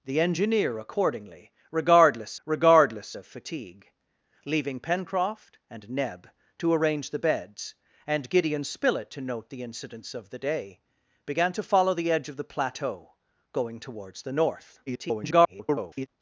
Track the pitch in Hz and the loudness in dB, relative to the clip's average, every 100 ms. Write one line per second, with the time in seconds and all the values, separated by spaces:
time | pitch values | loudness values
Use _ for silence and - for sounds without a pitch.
0 | 135 143 175 160 214 226 156 110 107 - | 0 2 2 2 2 2 0 -4 -6 0
1 | 175 120 104 85 98 _ _ 160 151 170 | 0 0 -12 -18 -20 _ _ -2 6 8
2 | 160 120 110 - - 151 165 165 139 107 | 8 6 -10 -12 -6 4 8 8 8 0
3 | - 104 - 127 - 156 98 98 _ _ | -12 -14 -14 -16 -10 -10 -10 -18 _ _
4 | _ _ _ _ - 151 135 127 - 180 | _ _ _ _ -2 -2 -2 -6 -2 -4
5 | 180 190 185 220 _ _ _ 113 104 131 | -2 -2 -2 -4 _ _ _ -16 -6 -4
6 | 127 92 - _ _ - 165 165 156 151 | -4 -6 -18 _ _ -4 0 2 0 0
7 | 131 143 160 127 92 104 - - _ _ | -6 -2 -2 -2 -6 -14 -16 -16 _ _
8 | - 151 123 180 160 147 143 - 277 151 | -4 -4 0 0 2 -4 -6 -2 0 0
9 | 107 - 131 117 - 127 120 113 123 113 | -6 -10 -8 -8 -8 -12 -10 -10 -12 -14
10 | - 123 98 123 135 156 98 92 _ _ | -12 -12 -12 -8 -4 -4 -6 -18 _ _
11 | _ _ - 147 175 180 - 196 185 170 | _ _ -6 0 0 -2 2 4 4 0
12 | 170 160 143 139 - - 131 - 135 92 | 0 0 -2 -10 -10 -4 -4 -2 -6 -6
13 | 80 _ _ _ _ 139 117 113 135 110 | -14 _ _ _ _ -4 -4 -6 -12 -12
14 | 95 - 135 139 156 95 - - - 123 | -12 -12 -6 0 0 0 -18 -16 -12 -10
15 | - 110 - 170 170 190 202 135 175 135 | -6 -4 2 6 6 2 -4 -2 -4 -8
16 | 135 _ | -12 _